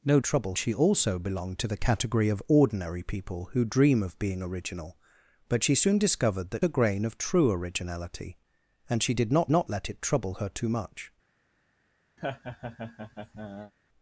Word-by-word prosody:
No 145 0 +5
trouble 95 -5 -2
she 115 - 0
also 155 - +4
belonged 95 0 -7
to 120 - -1
the 105 -2 -5
category 110 -1 0
of 100 -2 -2
ordinary 105 - +2
people 95 -2 -9
who 125 - +2
dream 130 +2 +4
of 90 -3 -8
being 95 -3 -4
original, 90 -2 -9 0.5
but 120 -2 -1
she 145 - +4
soon 200 +7 +6
discovered 110 - +3
that - - -1
a - - +5
grain 115 - 0
of 115 - -7
true 170 - +2
originality, 90 -1 -7 0.5
and 115 -3 +1
she 125 - +2
did 120 -1 -1
not 165 0 +2
not 170 +3 +2
let 100 -4 -6
it - - -14
trouble 95 -1 -2
her 100 -1 -6
too 115 +5 -5
much. 115 -5 -6
105 Hz, 160 wpm, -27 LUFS, 95-130 Hz, 0.5 s, soon